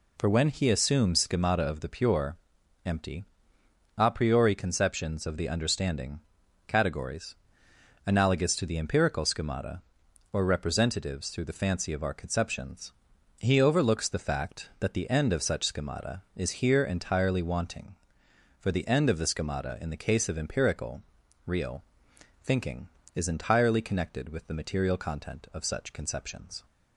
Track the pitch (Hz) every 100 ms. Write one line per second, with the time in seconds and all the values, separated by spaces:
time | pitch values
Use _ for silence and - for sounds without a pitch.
0 | _ - 107 110 151 - 135 98 - 143
1 | 101 82 - 87 90 87 76 78 - -
2 | 123 85 71 85 _ _ _ _ 95 82
3 | - 76 - _ _ _ _ _ _ -
4 | 113 - 117 117 113 98 90 - 95 -
5 | 78 80 85 78 82 82 78 - 95 73
6 | 64 73 _ _ _ _ - 110 104 73
7 | 65 76 - - _ _ _ _ - _
8 | - 98 95 90 87 - 87 82 80 147
9 | 165 - 78 - 76 67 69 87 _ _
10 | _ _ _ 101 92 87 85 92 120 -
11 | 73 69 - - 85 - 95 90 - 76
12 | 73 - 90 - 110 - 65 - - _
13 | _ _ _ _ 110 135 135 170 123 110
14 | - 98 - 71 - - - - 98 -
15 | - 135 139 85 - 76 - - 71 65
16 | - 92 _ - 90 - 123 135 139 90
17 | - 92 95 92 85 85 87 - - -
18 | _ _ _ _ _ _ 98 87 - 127
19 | 147 80 80 - 76 69 64 62 82 80
20 | - 110 - 80 76 - 127 82 58 67
21 | - _ _ _ - 90 65 65 _ _
22 | _ _ - _ - 131 - 60 - _
23 | - - 85 80 - 117 120 113 110 95
24 | 82 - 65 80 - 78 - 95 92 90
25 | - 73 73 69 - 85 - - - -
26 | 76 69 - - - - _ _ _